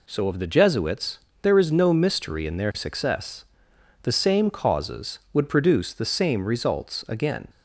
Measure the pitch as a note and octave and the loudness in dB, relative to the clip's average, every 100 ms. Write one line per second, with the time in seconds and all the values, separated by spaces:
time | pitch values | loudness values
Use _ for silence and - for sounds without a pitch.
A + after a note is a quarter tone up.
0 | _ - G2 F#2 F2 C#3 G3 C3 D#2 F#2 | _ -2 -2 -2 0 4 4 2 -2 -4
1 | - - _ _ G3+ G3 E3+ D#3+ F3+ E3 | -8 -12 _ _ 4 4 6 4 4 4
2 | F#3 - - D#2 D#2 E2+ G#2 - - - | 2 -2 -6 -4 -4 -2 -2 -4 -8 -4
3 | C#3 - - - _ _ _ _ _ _ | -2 -2 -6 -16 _ _ _ _ _ _
4 | - - G3 G3 G#3+ - A#2+ D2+ - A#1 | -4 0 2 2 0 0 0 0 -2 -10
5 | - - _ D3 C#3+ D3+ D#3 B2 F2 - | -12 -16 _ -2 0 2 4 2 0 -8
6 | A2+ - F3+ A2 F#2+ A#2+ C3+ D2 - - | -6 -2 0 0 -2 -2 -2 -4 -6 -12
7 | - A2+ G2+ A1 - _ | -8 -4 -4 -4 -12 _